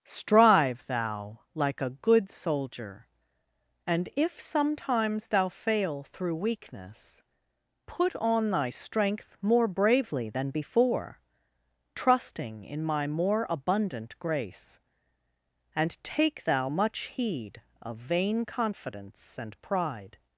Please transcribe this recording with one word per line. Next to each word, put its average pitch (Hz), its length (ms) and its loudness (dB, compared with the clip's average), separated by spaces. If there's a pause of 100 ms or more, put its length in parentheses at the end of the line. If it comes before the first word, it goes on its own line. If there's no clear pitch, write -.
"Strive 190 840 6
thou 110 540 -4 (120)
like 143 260 0
a 127 120 -2
good 220 400 4
soldier; 123 760 -4 (800)
and 175 320 0
if 320 240 0
sometimes 247 840 -2
thou 190 200 2
fail 185 540 -2
through 170 340 -4
weakness, 160 880 -8 (640)
put - 300 -2
on 226 340 0
thy 143 220 0
strength - 720 -4
more 226 260 4
bravely 196 600 2
than 131 200 -2
before, 156 720 0 (760)
trusting 120 680 0
in 151 180 -6
My 151 240 0
more 185 440 2
abundant 170 720 -2
grace, 143 600 -6 (960)
and 160 260 -2
take - 420 -2
thou 135 260 0
much 190 320 -2 (140)
heed 160 460 -4 (220)
of 113 140 -8
vain 185 480 -2
confidence - 920 -6
and 110 240 -10
pride. 139 580 -4 (180)